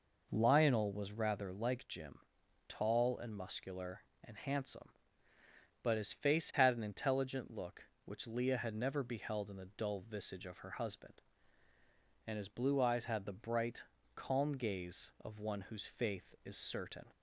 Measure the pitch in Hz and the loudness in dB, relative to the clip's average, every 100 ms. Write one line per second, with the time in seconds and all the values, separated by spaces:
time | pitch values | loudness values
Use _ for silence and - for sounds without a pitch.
0 | _ _ _ 107 113 147 156 120 104 101 | _ _ _ 4 6 8 8 6 2 -2
1 | 101 107 107 104 98 95 117 127 - 90 | -4 0 0 0 -4 -2 -2 -2 -6 -10
2 | 73 - - _ _ _ - - 107 117 | -10 -12 -20 _ _ _ -18 -2 2 4
3 | 123 123 117 104 92 - - 92 90 95 | 4 2 -4 -6 -6 -6 -6 -4 -6 -6
4 | _ _ - 107 - 139 131 - - _ | _ _ -16 -8 -2 -2 -2 -10 -12 _
5 | _ _ _ - - - - _ 117 110 | _ _ _ -20 -20 -20 -20 _ 0 2
6 | 104 - 143 156 - - 131 120 107 - | 0 0 4 4 2 6 6 6 -2 0
7 | 143 135 131 135 101 110 90 - - _ | 2 2 0 -2 -4 -6 -6 -10 -20 _
8 | - 104 117 117 127 127 113 107 127 143 | -12 -8 -4 0 2 2 0 0 0 -2
9 | 123 117 - 107 104 98 95 - 107 101 | -2 -4 -2 -2 -2 -6 -10 -2 0 0
10 | 107 107 - 92 90 90 95 - 117 - | -4 -6 -4 -6 -8 -10 -10 -4 -4 -4
11 | - - _ _ - _ - _ - _ | -12 -20 _ _ -20 _ -20 _ -20 _
12 | _ _ - 107 98 - 131 139 123 120 | _ _ -4 -4 -4 0 2 4 4 4
13 | 113 110 98 101 117 117 117 - - _ | 0 -2 -2 -8 0 2 0 -4 -12 _
14 | _ - - 135 147 139 117 95 87 87 | _ -14 0 2 2 2 0 0 -4 -6
15 | - _ 110 107 107 101 92 107 - - | -8 _ -10 -4 -2 -2 -4 -6 -8 -2
16 | 113 95 - - - - - 110 92 - | 0 0 -8 -16 -8 -4 -2 -4 -6 -10
17 | - - | -14 -20